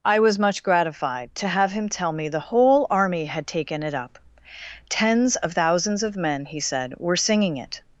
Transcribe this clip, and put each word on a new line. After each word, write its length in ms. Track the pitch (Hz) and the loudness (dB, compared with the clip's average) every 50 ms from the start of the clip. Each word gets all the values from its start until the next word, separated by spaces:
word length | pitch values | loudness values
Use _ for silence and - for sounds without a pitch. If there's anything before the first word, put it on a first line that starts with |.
| _ | _
I 160 | 208 208 214 | 2 4 6
was 200 | 220 220 202 196 | 4 4 4 4
much 240 | 208 202 196 - - | 0 0 0 0 0
gratified 720 | 196 180 175 170 160 147 - 151 135 123 127 123 120 _ | 2 2 4 2 0 -2 -4 -4 -4 -4 -6 -10 -12 _
to 120 | - 202 | -6 -4
have 240 | 190 175 190 196 190 196 | -2 2 2 0 0 0
him 140 | 220 214 | -4 -4
tell 240 | 208 - - 180 165 | -4 -4 -2 -2 -4
me 160 | 156 156 156 151 | -2 -2 -4 -4
the 100 | 147 156 | -4 -4
whole 480 | - - 233 240 254 262 269 285 277 - | -4 0 2 4 6 6 6 4 4 2
army 360 | 208 190 196 190 180 165 156 | 2 2 2 2 0 -2 -4
had 200 | 147 139 160 147 | -4 -6 -8 -8
taken 380 | - - 170 147 - 160 151 151 | -4 -6 -6 -4 -4 -6 -6 -4
it 100 | 151 143 | -4 -4
up. 240 | 131 123 - _ - _ - _ _ _ - - - - - - - - _ | -6 -8 -10 _ -20 _ -20 _ _ _ -20 -20 -18 -18 -18 -18 -20 -10 _
"Tens 460 | - - 220 220 226 233 247 254 - | -2 0 2 4 4 4 4 2 2
of 160 | - - 160 170 | 0 -2 -2 0
thousands 480 | 180 165 160 175 180 170 208 208 202 | 2 2 4 2 2 0 -2 -2 -2
of 140 | 226 214 202 | -4 -4 -4
men," 300 | 190 170 156 147 139 139 | -2 -2 -2 -2 -4 -6
he 140 | - 160 151 | -8 -8 -8
said, 360 | - - 143 131 127 127 - | -6 -4 -4 -4 -4 -6 -10
"were 180 | - - 175 180 | -6 -2 -2 0
singing 400 | 175 - - 214 214 208 180 147 | 0 2 2 2 2 2 0 -2
it." 240 | 127 - - - - _ _ _ _ | -6 -8 -12 -14 -16 _ _ _ _